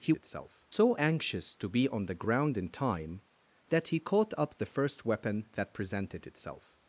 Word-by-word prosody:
He - - +3
itself - - -11
so 235 +3 +6
anxious 155 -1 +1
to - - -5
be 125 +2 +4
on 110 -7 -3
the 95 - -3
ground 120 - +2
in 90 -2 -2
time, 90 - -3 0.5
that 165 0 +3
he 165 0 +1
caught 210 +6 +3
up 150 0 -1
the - - -2
first 140 -2 -2
weapon 110 -1 -1
that 100 -2 -3
presented 100 -1 -5
itself. - - -11
125 Hz, 185 wpm, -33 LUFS, 100-150 Hz, 0.5 s, so